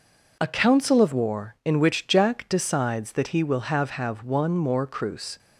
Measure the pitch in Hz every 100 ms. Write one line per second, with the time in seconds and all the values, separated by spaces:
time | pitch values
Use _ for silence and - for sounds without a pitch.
0 | _ _ _ _ 160 - 226 269 - 254
1 | 196 131 113 104 107 _ 156 151 160 -
2 | - 190 208 240 - 185 - 147 123 113
3 | 107 - 131 165 156 131 117 147 139 -
4 | 123 110 120 139 156 175 147 127 135 -
5 | 107 92 - - _